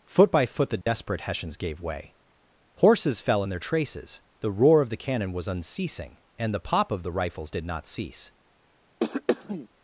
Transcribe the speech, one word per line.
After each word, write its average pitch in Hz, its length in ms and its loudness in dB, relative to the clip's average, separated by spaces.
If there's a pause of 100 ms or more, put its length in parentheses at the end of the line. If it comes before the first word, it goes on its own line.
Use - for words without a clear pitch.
Foot - 260 6
by 143 140 4
foot - 240 -2
the 110 80 -2
desperate 101 440 -2
Hessians 87 360 -6
gave 80 220 -6
way. 78 360 -8 (640)
Horses 180 440 4
fell 104 220 2
in 98 80 -4
their 90 100 -4
traces, - 640 -4 (180)
the 110 100 -2
roar 135 300 6
of 127 100 -2
the 113 60 -4
cannon 107 360 -4
was 90 160 -4
unceasing, 90 720 -4 (180)
and 110 160 -2
the 98 60 -2
pop - 320 0
of 92 100 -4
the 87 100 -4
rifles 87 380 -4
did 85 160 -6
not 82 220 -6
cease. - 460 -4 (1500)